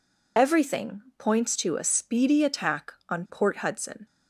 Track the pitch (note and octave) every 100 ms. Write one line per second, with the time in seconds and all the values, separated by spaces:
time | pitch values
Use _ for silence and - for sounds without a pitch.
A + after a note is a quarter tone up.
0 | _ _ _ A3 C4+ E4 C#4 - A3+ G3+
1 | - _ A3 A3 A#3 - F#3 - - -
2 | - A#3 C4 D4 D4 - F3+ D3 - -
3 | - F3 F3+ - G3+ - F3 - - -
4 | G#3 _